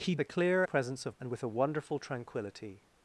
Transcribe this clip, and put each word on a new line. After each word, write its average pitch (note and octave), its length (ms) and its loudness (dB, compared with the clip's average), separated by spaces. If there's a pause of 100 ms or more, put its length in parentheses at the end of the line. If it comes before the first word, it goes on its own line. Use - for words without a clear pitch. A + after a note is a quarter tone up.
He F3+ 180 2
a D3 60 2
clear F3+ 380 4
presence C3+ 440 0
of B2 120 -6
and B2+ 120 -6
with A#2+ 120 -4
a B2 60 -2
wonderful C#3+ 500 2
tranquillity. A2 840 -6 (220)